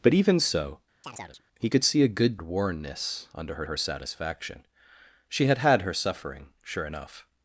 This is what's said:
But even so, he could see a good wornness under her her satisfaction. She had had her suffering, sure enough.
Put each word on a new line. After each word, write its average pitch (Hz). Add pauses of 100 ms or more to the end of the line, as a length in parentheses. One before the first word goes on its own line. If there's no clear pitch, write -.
But 120
even 185
so, 73 (800)
he 117
could 131
see 151
a 131
good 113
wornness 82
under 78
her 76
her 76
satisfaction. - (640)
She -
had 135
had 131
her 90
suffering, 69 (160)
sure 82
enough. 76 (200)